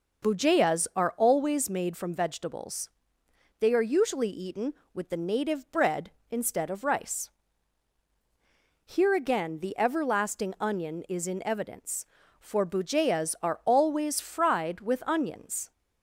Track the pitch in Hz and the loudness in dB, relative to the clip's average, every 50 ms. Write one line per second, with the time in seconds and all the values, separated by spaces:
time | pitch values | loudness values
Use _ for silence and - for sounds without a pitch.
0 | _ _ _ _ - 214 208 180 254 302 349 330 202 165 165 170 - - _ 185 | _ _ _ _ 0 0 0 4 4 4 6 6 6 4 4 2 -2 -2 _ 0
1 | 180 170 - - 220 240 262 285 269 294 294 294 - - 190 185 180 175 170 - | 0 0 2 4 6 6 6 6 4 0 0 0 -2 -2 -2 -2 -2 -2 -2 -4
2 | 190 175 170 175 175 165 - - - 160 - - - - - - - - _ _ | -6 -6 -2 -2 -2 -2 -2 -6 -8 -8 -8 -8 -10 -10 -8 -10 -10 -10 _ _
3 | _ _ _ _ _ _ _ _ _ _ _ _ 220 220 240 233 233 214 262 359 | _ _ _ _ _ _ _ _ _ _ _ _ 2 4 4 4 2 2 4 2
4 | 453 - - 277 240 202 180 - 185 185 - 196 226 285 302 _ _ _ _ 185 | 2 2 2 -2 -2 -2 -2 -6 -8 -8 -6 -4 -4 -4 -4 _ _ _ _ -10
5 | 175 _ 180 170 170 180 208 254 285 285 311 277 - _ - 330 285 170 151 143 | -6 _ -4 -4 -2 -2 0 0 0 -2 -4 -4 -6 _ 2 2 2 2 2 -2
6 | 170 - _ _ _ _ 233 240 240 - - 180 160 156 190 202 240 285 269 - | -8 -10 _ _ _ _ -6 -4 -4 -2 -2 -2 -2 -2 -6 -4 -2 -2 -2 -2
7 | - - - - - - _ _ _ _ _ _ _ _ _ _ _ _ _ _ | -4 -8 -8 -8 -8 -12 _ _ _ _ _ _ _ _ _ _ _ _ _ _
8 | _ _ _ _ _ _ _ _ _ _ _ _ _ _ _ _ _ - - - | _ _ _ _ _ _ _ _ _ _ _ _ _ _ _ _ _ -6 0 2
9 | 370 403 392 359 254 262 254 214 170 160 160 156 170 196 - - 214 247 269 330 | 4 4 4 2 2 0 0 0 0 -4 -6 -6 -6 -8 -2 0 0 0 2 0
10 | 311 254 214 202 208 208 - - 214 190 190 _ - 214 208 185 165 156 156 170 | 0 2 2 2 0 -2 -2 -4 -6 -6 -4 _ -2 -2 -2 -2 -4 -4 -6 -8
11 | - - 185 175 165 185 185 190 - - 220 208 190 - - - _ - - - | -6 -6 -6 -4 -4 -4 -6 -4 -4 -4 -4 -4 -6 -8 -10 -14 _ -8 -8 -8
12 | - _ _ _ _ _ _ _ _ - - 208 196 175 196 190 185 - 262 302 | -10 _ _ _ _ _ _ _ _ -2 0 0 0 2 0 -4 -2 2 2 2
13 | 320 269 180 160 160 160 - - - 170 - - _ - 240 269 311 320 285 302 | 4 4 2 2 0 -4 -4 -2 -2 -2 -2 0 _ 4 6 6 6 4 0 -2
14 | 302 302 285 - - - - - 339 330 247 175 160 165 180 - 202 214 254 254 | -2 -2 -4 -4 -6 -8 -2 2 2 4 4 2 0 -2 -6 -6 -2 -2 -2 -2
15 | - 277 320 330 277 170 - 107 - - - - - - _ _ _ _ _ _ | 0 -2 0 0 0 -2 -6 -10 -12 -10 -8 -8 -8 -10 _ _ _ _ _ _